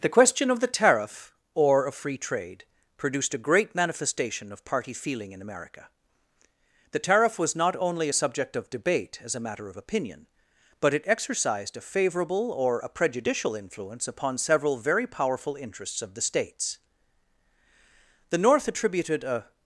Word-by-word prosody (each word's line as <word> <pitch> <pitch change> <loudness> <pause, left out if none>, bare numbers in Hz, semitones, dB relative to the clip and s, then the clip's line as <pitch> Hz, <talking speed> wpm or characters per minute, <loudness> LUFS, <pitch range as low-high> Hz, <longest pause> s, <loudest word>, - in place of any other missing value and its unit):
The - - +2
question 255 +3 +7
of 250 -1 +2
the 250 -1 0
tariff, 105 - +3 0.2
or 140 -3 +5
of 140 - -5
free 140 -1 -6
trade, - - -6 0.3
produced 140 -2 -1
a 115 - -9
great 180 +6 +4
manifestation 150 - -1
of 100 0 -16
party 130 -2 -3
feeling 115 -7 -6
in 95 0 -15
America; 105 0 -14 1.0
the - - -2
tariff 220 +4 +4
was 165 -3 0
not 170 +3 +2
only 170 -4 -1
a 140 - +4
subject - - -2
of - - -6
debate - - -2
as 120 +1 -4
a 115 -2 -7
matter 105 -2 -9
of 95 - -15
opinion, - - -6 0.5
but 145 -1 +4
it 150 - 0
exercised 215 - 0
a - - -11
favorable 185 +3 0
or 125 - 0
a - - -9
prejudicial 165 - -1
influence 100 +3 -8
upon 135 -2 -4
several 150 0 +2
very 225 - +1
powerful 135 - -3
interests - - -7
of - - -11
the - - -12
States. - - -1 1.5
The 170 +1 0
North 265 +6 +6
attributed 180 -9 -1
a 120 -5 -4
150 Hz, 160 wpm, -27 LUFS, 120-185 Hz, 1.5 s, question